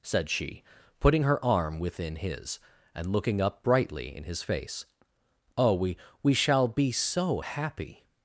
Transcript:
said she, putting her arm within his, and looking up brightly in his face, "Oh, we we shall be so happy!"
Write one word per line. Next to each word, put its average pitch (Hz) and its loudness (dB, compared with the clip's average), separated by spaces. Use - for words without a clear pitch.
said 82 -2
she, - -6
putting 151 6
her 139 2
arm 82 2
within 85 -4
his, 85 -6
and 87 -4
looking 104 0
up 98 0
brightly 78 0
in 73 -12
his 85 -8
face, 71 -6
"Oh, 117 4
we 90 0
we 139 4
shall 135 2
be 131 0
so 170 -2
happy!" - -8